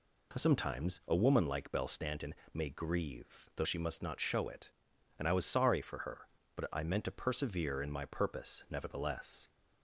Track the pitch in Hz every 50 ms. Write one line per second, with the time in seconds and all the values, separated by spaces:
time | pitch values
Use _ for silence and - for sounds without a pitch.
0 | _ _ _ _ _ _ - 135 - 165 143 - - 73 60 62 73 90 - -
1 | _ - 82 90 104 135 143 120 87 71 69 71 67 - - 69 64 - - -
2 | - 73 76 73 - 73 76 - - - - 82 78 73 73 - 82 80 87 90
3 | 82 73 64 58 58 - - - - - _ - 80 - - 85 82 82 - -
4 | - 82 71 - - - - 110 82 55 - - - - _ _ _ _ _ _
5 | _ _ _ - 82 82 90 92 87 - - 127 127 127 98 76 67 - - 69
6 | - 64 57 - - _ _ _ _ _ _ - - - - 76 80 82 90 107
7 | - 98 - - - 131 123 - 143 117 95 90 80 71 69 67 71 73 71 71
8 | 71 - - - 104 95 - 65 - - - - - _ 73 73 71 - - 69
9 | 73 73 69 - - - - - - - _ _ _ _ _ _